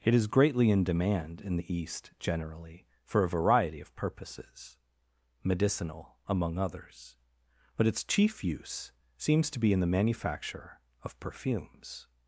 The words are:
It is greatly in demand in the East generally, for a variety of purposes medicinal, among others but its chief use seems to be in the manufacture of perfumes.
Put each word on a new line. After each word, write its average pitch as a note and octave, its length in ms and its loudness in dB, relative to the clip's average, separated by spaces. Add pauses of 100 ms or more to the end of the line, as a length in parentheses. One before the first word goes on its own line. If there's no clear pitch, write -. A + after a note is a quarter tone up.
It A#2+ 120 4
is A2+ 100 4
greatly B2 460 4
in G2 120 4
demand F2 580 0
in F#2 160 -2
the E2+ 180 -4
East - 480 -6
generally, E2 680 -6 (160)
for G2+ 220 0
a F2 40 -2
variety F2 520 2
of - 140 -18
purposes - 800 -10 (640)
medicinal, F2+ 760 -2 (100)
among F2 320 0
others - 580 -8 (600)
but A2 100 4
its - 160 0
chief - 400 2
use - 480 -6 (260)
seems D3+ 320 2
to - 100 -6
be A2 120 4
in F#2+ 80 4
the F2+ 80 2
manufacture F2+ 920 -2 (220)
of - 180 -10
perfumes. - 880 -8 (180)